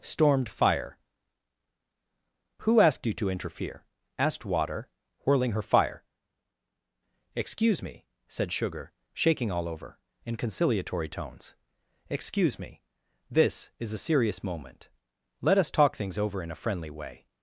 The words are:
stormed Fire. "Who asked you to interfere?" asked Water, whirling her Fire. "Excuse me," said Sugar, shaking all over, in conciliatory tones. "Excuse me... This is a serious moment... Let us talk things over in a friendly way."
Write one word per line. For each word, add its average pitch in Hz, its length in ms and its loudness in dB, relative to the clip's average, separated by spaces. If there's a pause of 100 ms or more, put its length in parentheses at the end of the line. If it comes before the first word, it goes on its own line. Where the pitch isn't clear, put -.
stormed 139 480 2
Fire. 80 480 2 (1600)
"Who 233 180 4
asked 170 260 4
you 110 80 0
to 98 160 -2
interfere?" 87 560 -6 (320)
asked 143 280 -2
Water, 85 440 -2 (360)
whirling 131 260 2
her 104 100 -2
Fire. - 420 2 (1300)
"Excuse 196 480 0
me," - 240 -10 (200)
said 95 240 -2
Sugar, 80 420 -4 (200)
shaking 131 400 0
all 87 160 -2
over, 76 320 -10 (240)
in 117 120 -4
conciliatory 104 760 0
tones. 67 440 -8 (540)
"Excuse 156 500 0
me... 69 240 -12 (460)
This 123 420 0 (100)
is 110 120 -4
a 107 60 -2
serious 123 460 0
moment... 80 440 -8 (520)
Let 180 180 4
us 180 120 0
talk 147 260 4
things 98 200 -4
over 101 280 -2
in 82 80 -6
a - 80 -10
friendly 87 300 -4
way." 76 360 -12 (160)